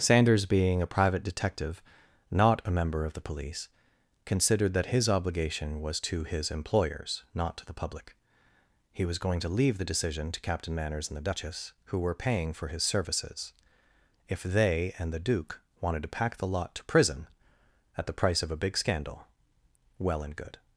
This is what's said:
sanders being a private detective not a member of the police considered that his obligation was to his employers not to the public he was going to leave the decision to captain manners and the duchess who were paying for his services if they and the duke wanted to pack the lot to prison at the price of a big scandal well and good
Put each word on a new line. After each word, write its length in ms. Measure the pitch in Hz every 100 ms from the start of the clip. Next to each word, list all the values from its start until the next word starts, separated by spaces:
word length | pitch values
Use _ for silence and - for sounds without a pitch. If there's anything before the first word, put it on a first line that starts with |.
sanders 460 | - 120 117 110 95
being 340 | 98 92 90
a 60 | 85
private 340 | - 95 92
detective 600 | - - 98 - 76 87 - - _ _ _
not 300 | 90 110 -
a 60 | -
member 340 | 87 82 78
of 80 | 78
the 80 | -
police 480 | - 76 71 - - _ _ _ _ _
considered 480 | - 95 - 107 101
that 140 | 92 87
his 200 | 123 117
obligation 720 | 95 90 85 78 - 76 78
was 200 | 78 78
to 240 | - 82
his 260 | 80 82 73
employers 760 | 78 76 110 80 73 - - -
not 200 | 87 85 -
to 80 |
the 80 | -
public 420 | - 82 78 - - _ _ _ _ _ _ _
he 140 | -
was 140 | 90 85
going 200 | 95 87
to 80 | 85
leave 280 | 98 139 101
the 80 |
decision 460 | 90 - 85 78 78
to 80 | -
captain 340 | - 82 -
manners 360 | 80 78 76 76
and 80 | 76
the 120 | 80
duchess 460 | 92 78 - - _ -
who 120 | 95
were 160 | 87
paying 380 | 85 127 110 80
for 160 | 80 73
his 160 | 80
services 680 | - 107 80 - - - - _ _ _ _ _ _ _ -
if 140 | 92
they 520 | 92 101 107 82 92 -
and 140 | 82
the 80 | 80
duke 400 | 104 110 78 - _ _
wanted 220 | 85 80
to 60 | 76
pack 280 | - 117 -
the 100 | 92
lot 300 | 92 85 -
to 80 |
prison 420 | - 165 135 69 - - _ _ _ _ _ -
at 100 | -
the 60 |
price 320 | - 95 85
of 80 | 80
a 40 | 78
big 220 | 95 -
scandal 480 | - 80 73 - - _ _ _ _ _ _ _
well 240 | 92 78
and 140 | 76 76
good 220 | - - _